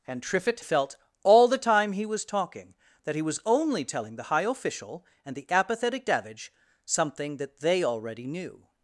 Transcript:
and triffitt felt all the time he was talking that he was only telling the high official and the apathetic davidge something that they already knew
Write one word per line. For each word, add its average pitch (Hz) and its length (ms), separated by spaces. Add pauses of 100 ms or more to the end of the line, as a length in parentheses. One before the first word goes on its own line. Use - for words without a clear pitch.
and 127 140
triffitt 190 420
felt 139 320 (280)
all 226 240
the 254 100
time 208 340
he 202 140
was 214 180
talking 135 500 (300)
that 151 120
he 156 60
was 156 240
only 247 380
telling 113 320
the 117 80
high 160 180
official 165 640 (200)
and 135 100
the 139 140
apathetic 226 560
davidge 110 460 (340)
something 147 520
that 139 220
they 175 240
already 117 420
knew 139 400 (180)